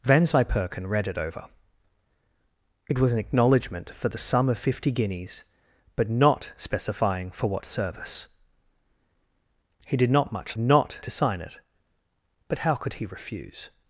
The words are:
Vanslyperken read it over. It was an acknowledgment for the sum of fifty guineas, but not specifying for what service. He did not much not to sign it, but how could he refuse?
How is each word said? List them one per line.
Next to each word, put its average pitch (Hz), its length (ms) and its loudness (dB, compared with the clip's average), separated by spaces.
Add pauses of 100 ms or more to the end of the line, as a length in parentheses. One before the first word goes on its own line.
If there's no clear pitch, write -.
Vanslyperken 127 840 2
read 104 200 -2
it 90 100 -6
over. 82 280 -8 (1400)
It 135 80 0
was 127 160 4
an 117 60 0
acknowledgment 120 720 2
for - 180 -4
the - 80 -4
sum 131 320 4
of 117 80 0
fifty - 340 -2
guineas, 98 520 -4 (520)
but 110 140 0
not 131 480 2
specifying 95 720 -2
for - 180 -4
what 95 180 -4
service. - 600 -4 (1600)
He - 100 -4
did 123 140 4
not 139 220 2
much - 260 -8
not 131 440 2
to - 100 -6
sign 104 320 0
it, - 180 -14 (880)
but - 120 -4
how 160 160 0
could - 200 -2
he 113 120 -8
refuse? - 640 -12 (180)